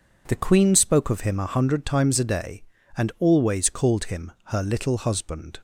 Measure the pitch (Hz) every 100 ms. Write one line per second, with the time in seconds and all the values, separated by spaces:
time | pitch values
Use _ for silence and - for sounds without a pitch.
0 | _ _ - 107 - 190 196 190 - 151
1 | - 110 104 98 95 131 131 147 - 139
2 | 135 131 117 95 - 98 - _ _ -
3 | 113 - 170 165 113 98 - - 127 110
4 | - 87 82 - - 104 98 - 135 123
5 | 120 101 - 80 76 -